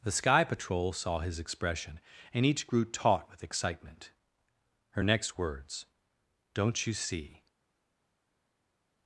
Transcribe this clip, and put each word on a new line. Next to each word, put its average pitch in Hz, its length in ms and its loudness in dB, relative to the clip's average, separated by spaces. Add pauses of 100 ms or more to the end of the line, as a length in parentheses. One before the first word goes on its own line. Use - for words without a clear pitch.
The 104 80 -2
Sky 139 320 6
Patrol 92 500 -2
saw 85 260 -2
his 82 200 -4
expression 82 600 -4 (340)
and 120 120 2
each 147 200 2
grew 117 200 2
taut - 440 2
with - 140 -16
excitement - 680 -6 (800)
her 98 120 0
next 107 360 2
words. 71 480 -4 (680)
"Don't 107 320 0
you 113 80 -2
see? - 500 -8 (1600)